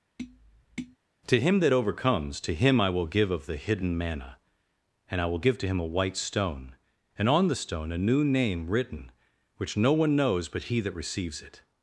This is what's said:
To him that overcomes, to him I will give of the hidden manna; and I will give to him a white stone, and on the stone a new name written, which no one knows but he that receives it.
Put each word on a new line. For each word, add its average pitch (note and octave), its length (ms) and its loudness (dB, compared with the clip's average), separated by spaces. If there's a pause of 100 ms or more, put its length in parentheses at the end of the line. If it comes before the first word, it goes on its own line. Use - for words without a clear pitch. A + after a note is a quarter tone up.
(1300)
To B2 120 6
him F3+ 200 4
that D#3 120 4
overcomes, G#2 720 0
to F2 120 -4
him A#2+ 280 4
I F#2+ 80 4
will F2+ 160 0
give G2+ 240 2
of E2+ 160 -2
the D#2+ 100 -6
hidden F2+ 400 -2
manna; D#2 400 -6 (760)
and F2+ 120 -2
I F2 40 0
will E2+ 120 -2
give B2 200 2
to - 80 -4
him F#2 140 0
a E2 60 -2
white F#2 320 0
stone, D2 580 -4 (420)
and G#2+ 120 2
on F3+ 180 4
the D#3+ 80 0
stone D#2+ 360 -6
a E2+ 60 -2
new B2+ 280 2
name A2 420 0
written, F#2+ 420 -4 (460)
which - 200 -6
no A#2+ 180 4
one D#3 220 2
knows G2+ 340 2
but F2 140 -6
he A#2 180 -2
that F#2+ 100 -4
receives E2+ 480 -6
it. - 220 -20 (200)